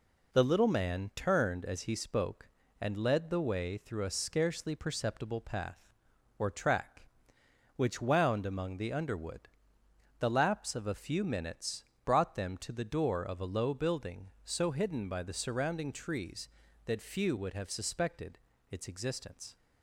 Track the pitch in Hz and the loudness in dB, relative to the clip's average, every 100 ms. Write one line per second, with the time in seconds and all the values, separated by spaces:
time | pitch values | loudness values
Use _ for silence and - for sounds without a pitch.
0 | _ _ _ 131 127 180 233 131 90 90 | _ _ _ 4 6 6 6 4 2 0
1 | 98 - - 185 104 90 92 95 - 110 | -2 -2 2 4 4 0 -4 -4 -2 -4
2 | - 117 92 - - _ _ _ 107 101 | 0 0 0 -4 -20 _ _ _ -4 0
3 | 117 151 160 175 143 95 87 104 - 110 | 4 2 2 0 2 0 0 -4 -6 -2
4 | 95 - - 160 165 - - 151 156 - | -2 -2 -2 2 0 0 -6 -4 -4 -2
5 | 113 - 110 117 - 104 87 - - _ | -2 -4 -4 -4 -4 -4 -4 -10 -20 _
6 | _ _ _ _ 104 - 156 117 - - | _ _ _ _ -2 0 2 2 0 -20
7 | - _ - _ _ _ _ - 123 - | -20 _ -20 _ _ _ _ 0 0 2
8 | 120 160 151 107 98 95 92 92 110 135 | 4 6 6 2 0 -2 -2 -2 -2 -2
9 | 156 92 80 - - _ _ _ _ _ | -2 -4 -4 -10 -18 _ _ _ _ _
10 | _ _ 120 120 160 208 - 127 104 98 | _ _ 2 4 4 2 -4 -4 -2 -4
11 | - 160 196 101 82 - - - _ _ | -2 0 0 0 -2 -6 -8 -8 _ _
12 | - 135 170 - 92 92 - 117 113 151 | 4 4 4 -2 -2 -4 -6 -6 -2 2
13 | 147 90 95 92 92 101 123 135 160 165 | 2 2 -2 -4 -2 2 0 2 0 0
14 | 92 92 95 - - - 175 139 202 143 | -4 -10 -14 -18 -8 0 0 2 0 -2
15 | 98 90 90 - - 120 147 165 147 - | -2 -2 -4 -4 -2 0 0 0 -4 -6
16 | - 147 85 - - - - - - 113 | -4 -2 -4 -8 -14 -18 -20 -12 -4 -4
17 | - - 196 113 95 95 98 - - - | -2 0 0 0 -2 -4 -6 -4 -4 0
18 | 170 - - - _ _ _ 95 - 92 | -2 -2 -12 -12 _ _ _ -10 -10 -4
19 | 123 123 - - - - _ _ | -4 -4 -10 -14 -16 -18 _ _